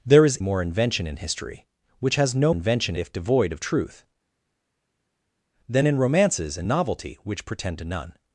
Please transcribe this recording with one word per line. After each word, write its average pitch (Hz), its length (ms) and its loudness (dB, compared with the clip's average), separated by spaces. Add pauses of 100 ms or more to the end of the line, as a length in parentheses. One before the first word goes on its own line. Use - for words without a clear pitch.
There 147 200 8
is 131 140 0
more 98 220 0
invention 90 460 -2
in 76 100 -8
history, - 480 -10 (340)
which 131 180 -2
has 135 180 0
no 147 180 2
invention 95 460 -2
if 87 140 -6
devoid 101 420 0
of 85 60 -10
truth, - 460 -6 (1600)
than 131 180 2
in 143 100 2
romances 131 600 2
and 87 120 -4
novelty 113 580 -2
which 101 220 -8
pretend 90 340 -6
to 85 40 -10
none. 82 300 -8 (200)